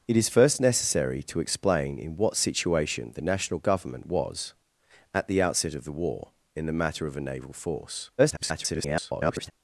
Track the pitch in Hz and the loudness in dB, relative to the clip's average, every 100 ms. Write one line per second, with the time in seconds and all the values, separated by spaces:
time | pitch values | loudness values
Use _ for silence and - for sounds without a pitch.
0 | - 113 110 - 139 - 127 117 - 85 | 4 2 6 8 8 6 4 4 2 2
1 | 65 65 71 82 - - 98 85 69 67 | 0 -2 -4 -4 -2 0 2 2 2 -4
2 | 78 80 107 - 101 78 87 80 76 - | -8 0 0 2 -2 0 2 2 0 -4
3 | 58 62 80 98 - 85 101 95 67 62 | -8 -6 -2 -2 -2 -2 0 0 -2 -12
4 | - 87 52 50 - _ _ _ _ - | -4 -2 -2 -6 -12 _ _ _ _ -20
5 | _ 95 - 95 90 - 80 73 67 73 | _ -2 2 2 2 2 -2 -6 -8 -4
6 | 85 52 - _ _ - 80 80 80 - | -4 -4 -12 _ _ -6 -4 0 -2 -2
7 | 78 69 69 65 65 69 87 78 - - | -6 -6 -8 -8 -10 -10 -6 -6 -8 -14
8 | - - 151 - - 78 - 80 73 78 | -10 4 4 4 -6 -4 -2 -2 -2 -2
9 | - - 82 - - _ | -2 -2 -2 -2 -10 _